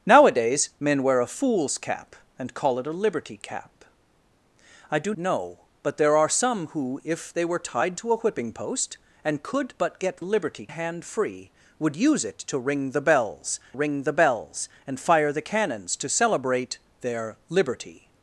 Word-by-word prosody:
Nowadays, 195 - +8
men 145 -2 +2
wear 130 -1 +4
a 120 - +1
fool's 220 - 0
cap, - - -7 0.2
and 130 -2 -9
call 125 - +1
it 125 - -6
a 155 - -4
liberty 185 - -2
cap. - - -12 1.0
I 155 - +1
do 205 +8 -3
know 90 - -3 0.2
but 145 - -3
there 150 0 +6
are 155 0 +6
some 240 -7 +2
who, 140 -3 -5
if 165 +1 -5
they 170 - -1
were 170 0 -1
tied 175 +1 -1
to 230 +5 -2
a - - +5
whipping 215 - -2
post, - - -3 0.3
and 150 -1 -2
could 275 -1 -3
but 175 -3 -2
get 185 -3 -3
liberty 185 - -2
hand 165 +3 -7
free, 95 -1 -4 0.3
would 155 -1 -1
use 280 - +4
it - - -9
to 145 - -4
ring 140 +1 -2
the 145 +2 -1
bells - - +2
ring 145 +1 -2
the 155 - -1
bells - - +2 0.2
and 135 -2 -7
fire 155 -4 +4
the 155 - -3
cannons 170 - -1
to 140 - -4
celebrate 130 - +2 0.2
their 115 -3 -5
liberty. 190 +3 -2
150 Hz, 175 wpm, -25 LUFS, 130-185 Hz, 1.0 s, Nowadays